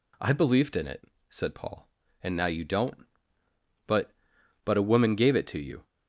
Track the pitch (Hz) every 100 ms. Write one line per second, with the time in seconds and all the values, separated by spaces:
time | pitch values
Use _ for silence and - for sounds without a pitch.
0 | _ _ - 143 151 127 147 - 73 -
1 | - _ _ - 80 - - - _ _
2 | _ _ 95 87 87 82 78 95 123 -
3 | _ _ _ _ _ _ _ _ - 107
4 | - _ _ _ _ _ - 104 101 117
5 | 117 104 127 120 - 80 67 60 _ _